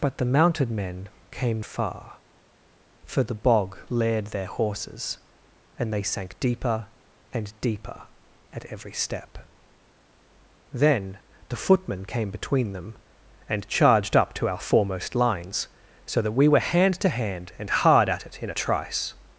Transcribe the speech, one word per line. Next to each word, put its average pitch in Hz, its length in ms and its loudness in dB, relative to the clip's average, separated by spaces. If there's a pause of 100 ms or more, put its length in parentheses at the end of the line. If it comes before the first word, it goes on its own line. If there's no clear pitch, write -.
But 139 160 -2
the 135 80 0
mounted 139 460 2
men 95 380 -6 (200)
came 113 360 -2
far, - 540 -6 (840)
for - 180 0
the 110 160 -4
bog 104 400 4 (100)
laired 113 380 0
their 98 200 -4
horses, - 720 -4 (600)
and 113 140 -2
they 104 100 0
sank - 380 -6
deeper 117 480 0 (440)
and 107 280 -4
deeper - 480 -4 (440)
at 131 120 -8
every 104 260 -12
step. - 580 -8 (1200)
Then 117 460 2 (280)
the 113 100 -6
footmen 107 480 0
came 107 260 -4
between 107 420 -2
them 95 260 -10 (500)
and 104 200 -4
charged 123 480 4
up 107 180 4
to 113 140 -2
our 90 100 -4
foremost 98 560 0
lines, 101 540 -2 (360)
so - 160 0
that 107 120 -2
we 139 160 6
were 147 100 6
hand 180 420 2
to 190 80 2
hand 101 480 -4
and 104 140 -6
hard 123 380 6
at 87 180 -4
it - 160 -12
in 101 80 -6
a 85 40 -6
trice. - 600 -4 (260)